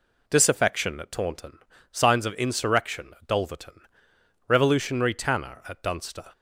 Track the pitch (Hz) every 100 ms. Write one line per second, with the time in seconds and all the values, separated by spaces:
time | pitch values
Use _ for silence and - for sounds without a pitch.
0 | _ _ _ 147 - 143 110 - 92 73
1 | 82 - 90 76 76 - _ _ _ -
2 | 120 120 110 101 123 117 110 117 - -
3 | - - - 104 90 85 - - _ _
4 | _ _ _ _ - 127 139 143 - 127
5 | 123 113 - 120 67 - - 92 - 85
6 | - - - _